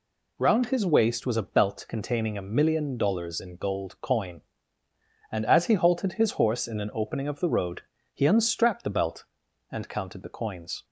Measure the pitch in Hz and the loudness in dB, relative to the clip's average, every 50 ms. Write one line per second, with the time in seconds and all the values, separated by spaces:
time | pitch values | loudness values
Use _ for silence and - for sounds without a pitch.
0 | _ _ _ _ _ _ _ _ 127 139 190 247 247 - 269 247 208 175 151 131 | _ _ _ _ _ _ _ _ 2 2 2 2 2 0 0 0 2 4 4 6
1 | 110 117 117 - - 131 110 113 98 - _ 123 104 101 - - - - - 110 | 4 4 0 -2 -2 0 0 0 -2 2 _ 4 4 4 0 -8 -10 -6 -6 -6
2 | 104 - 120 113 110 110 104 101 95 98 107 131 156 160 156 156 151 143 131 113 | -2 -2 -2 0 0 -2 -4 -4 -6 -2 0 2 2 2 0 0 -2 -4 -2 0
3 | 107 101 95 90 85 85 85 90 92 92 90 90 - 98 98 98 98 92 - _ | 0 0 2 0 -4 -6 -6 -8 -10 -10 -8 -4 -2 -2 -2 -2 -6 -8 -10 _
4 | - - 127 113 98 90 87 85 _ _ _ _ _ _ _ _ _ _ _ _ | -2 0 0 0 0 -4 -10 -14 _ _ _ _ _ _ _ _ _ _ _ _
5 | _ _ _ _ _ _ - 110 110 - 135 165 165 - 220 - - 175 175 - | _ _ _ _ _ _ -4 -2 4 4 4 4 6 2 2 4 4 2 2 2
6 | - 185 - - 226 208 - - 127 107 107 - - 120 113 104 104 104 - 113 | -2 -4 0 0 -2 0 2 2 2 2 2 0 -4 -4 -4 -4 -4 -4 -2 -4
7 | 107 - - 139 139 147 143 - - 160 127 101 90 87 87 - - _ _ _ | -4 -2 -2 -4 -4 -4 -4 -2 -2 0 2 0 0 0 -4 -8 -12 _ _ _
8 | _ _ _ - 135 147 196 233 226 - - - 226 233 196 - _ 107 92 98 | _ _ _ 0 2 4 4 4 2 0 0 2 2 0 0 -2 _ -2 0 0
9 | 85 82 - - - _ _ _ _ _ _ _ _ _ 139 113 101 - - 107 | 0 0 -2 -8 -20 _ _ _ _ _ _ _ _ _ -8 -8 -8 -4 -6 -6
10 | 95 95 - 95 - - - - 117 107 95 87 82 - - - _ _ | -6 -6 -10 -12 -12 -12 -8 -6 -6 -6 -6 -8 -10 -12 -12 -12 _ _